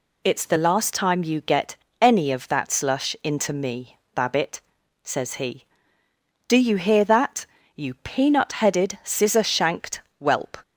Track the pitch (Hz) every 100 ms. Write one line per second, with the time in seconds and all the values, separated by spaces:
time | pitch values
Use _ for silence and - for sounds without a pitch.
0 | _ _ - - - 165 170 196 - -
1 | 185 180 160 156 - 143 - - _ _
2 | 247 220 143 131 - 143 - - 139 135
3 | - - 160 147 - 147 135 120 127 _
4 | _ - 127 139 - - _ _ _ _
5 | - 143 127 - 131 135 _ _ _ _
6 | _ _ _ _ _ 247 240 202 180 214
7 | 202 220 - - - _ _ - 139 127
8 | - - 285 285 - - 214 180 196 -
9 | - - 208 226 202 - 170 175 - -
10 | _ _ 143 123 - - _